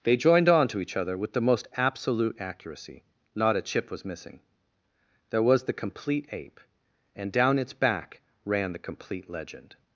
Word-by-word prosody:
They 120 Hz, +1 st, +4 dB
joined 170 Hz, +6 st, +6 dB
on 160 Hz, -5 st, +7 dB
to 105 Hz, -, -4 dB
each 90 Hz, -, -6 dB
other 95 Hz, -1 st, -2 dB
with 105 Hz, +3 st, -5 dB
the 125 Hz, -, 0 dB
most 120 Hz, -1 st, +2 dB
absolute 125 Hz, -3 st, 0 dB
accuracy, 95 Hz, -2 st, -11 dB, 0.3 s
not 110 Hz, 0 st, +3 dB
a -, -, 0 dB
chip -, -, -3 dB
was -, -, -9 dB
missing. -, -, -11 dB, 0.9 s
There 110 Hz, 0 st, +1 dB
was 130 Hz, +2 st, +5 dB
the -, -, -3 dB
complete 145 Hz, +8 st, -4 dB
ape, -, -, -11 dB, 0.6 s
and 100 Hz, 0 st, -7 dB
down 130 Hz, +4 st, +4 dB
its 130 Hz, +1 st, -5 dB
back 110 Hz, -, -1 dB, 0.2 s
ran 100 Hz, -3 st, -1 dB
the 85 Hz, -, -10 dB
complete 90 Hz, -1 st, -10 dB
legend. 85 Hz, -3 st, -12 dB
115 Hz, 175 wpm, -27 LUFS, 100-130 Hz, 0.9 s, on